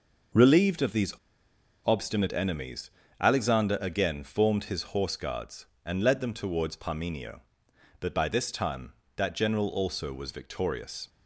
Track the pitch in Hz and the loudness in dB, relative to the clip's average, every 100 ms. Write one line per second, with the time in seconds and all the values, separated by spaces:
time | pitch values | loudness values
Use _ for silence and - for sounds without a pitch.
0 | _ _ _ 104 127 160 196 170 123 107 | _ _ _ 8 8 8 4 0 -2 0
1 | 95 - _ _ _ _ _ _ - 110 | -2 -4 _ _ _ _ _ _ 0 0
2 | - 104 95 - 95 78 64 62 - _ | 0 -2 0 0 -2 -2 -6 -12 -16 _
3 | _ _ 107 131 110 113 104 101 95 92 | _ _ 2 4 2 2 2 0 -2 0
4 | 90 73 71 - 107 104 - 90 - 101 | 0 0 -6 2 2 2 -2 -8 -4 -2
5 | 95 - 73 60 55 - - _ - 92 | -2 -4 -6 -6 -10 -16 -20 _ -6 0
6 | 113 135 127 104 98 82 78 - - 78 | 2 2 -4 -4 -4 -2 -2 -4 -6 -4
7 | 85 73 58 - _ _ _ _ _ _ | -6 -6 -10 -14 _ _ _ _ _ _
8 | 90 82 78 117 - - 87 67 60 _ | -4 -2 0 -2 -4 -4 -4 -4 -12 _
9 | _ - 95 - 107 107 104 98 92 - | _ -4 -4 0 0 2 0 0 -2 -2
10 | 76 67 69 - - - 92 62 - - | -8 -8 -10 -12 -14 -4 -2 -2 -8 -14
11 | - _ | -14 _